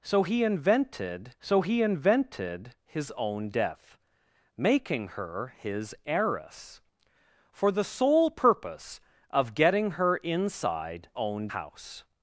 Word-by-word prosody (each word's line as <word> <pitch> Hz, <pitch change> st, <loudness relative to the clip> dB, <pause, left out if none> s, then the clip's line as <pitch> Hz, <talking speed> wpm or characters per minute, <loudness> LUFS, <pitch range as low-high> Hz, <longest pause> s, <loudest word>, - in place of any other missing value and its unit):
So 200 Hz, -1 st, +3 dB
he 230 Hz, +6 st, +1 dB
invented 185 Hz, -, 0 dB
so 195 Hz, -1 st, +3 dB
he 230 Hz, +6 st, +1 dB
invented 170 Hz, -, 0 dB
his 150 Hz, -3 st, -7 dB
own 105 Hz, 0 st, -4 dB
death, 100 Hz, -, -4 dB, 0.6 s
making 205 Hz, -, +1 dB
her 100 Hz, +7 st, -8 dB
his 105 Hz, 0 st, -7 dB
heiress, -, -, -3 dB, 0.7 s
for 200 Hz, -, +2 dB
the 205 Hz, +1 st, 0 dB
sole 310 Hz, +9 st, +4 dB
purpose 315 Hz, -, +1 dB, 0.3 s
of 125 Hz, -6 st, +1 dB
getting 195 Hz, -, +4 dB
her 180 Hz, 0 st, +2 dB
inside 90 Hz, -, -3 dB
own 105 Hz, 0 st, -4 dB
house. -, -, -10 dB
170 Hz, 115 wpm, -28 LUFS, -, 0.7 s, sole